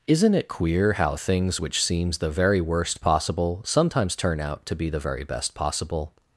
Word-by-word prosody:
Isn't 190 +8 +6
it 175 - +1
queer 90 +5 +1
how 80 -8 0
things 90 +4 -1
which - - 0
seems 85 -1 0
the 80 - -2
very 90 +5 +3
worst 85 0 -1
possible 85 +2 0
sometimes 150 - +2
turn 85 -5 -1
out 75 -1 -6
to - - -3
be 80 -1 -3
the 80 0 -3
very - - -5
best - - -4
possible?" 80 -3 -4
85 Hz, 190 wpm, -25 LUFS, 80-95 Hz, -, Isn't